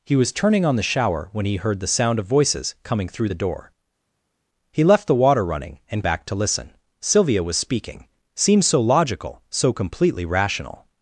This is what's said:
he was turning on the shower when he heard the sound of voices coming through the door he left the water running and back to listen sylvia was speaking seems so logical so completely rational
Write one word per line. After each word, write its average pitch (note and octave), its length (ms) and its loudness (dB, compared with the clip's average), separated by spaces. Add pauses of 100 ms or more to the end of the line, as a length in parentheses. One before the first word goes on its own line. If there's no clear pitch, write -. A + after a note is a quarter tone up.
he C#3+ 120 0
was B2+ 160 2
turning G3+ 340 2
on C3+ 120 2
the G#2 120 -2
shower F#2 420 -2
when G#2+ 140 -4
he G2+ 120 0
heard G2+ 220 -2
the F#2+ 80 -6
sound A#2 300 0
of G#2 80 -4
voices B2+ 560 0
coming G#2 260 -4
through G#2+ 220 -4
the G2 80 -4
door F2 380 -6 (1000)
he D#3 140 2
left G3+ 200 4
the C3 120 2
water C3 260 4
running D2+ 360 -6 (100)
and G#2+ 140 -4
back E2+ 240 -2
to G#2+ 100 -6
listen G2 360 -4 (300)
sylvia C#3+ 420 2
was E2+ 140 -4
speaking - 500 -6 (280)
seems G3+ 300 4
so D3 160 2
logical B2 680 0
so B2+ 220 0
completely G2+ 520 -2
rational F2+ 640 -4 (140)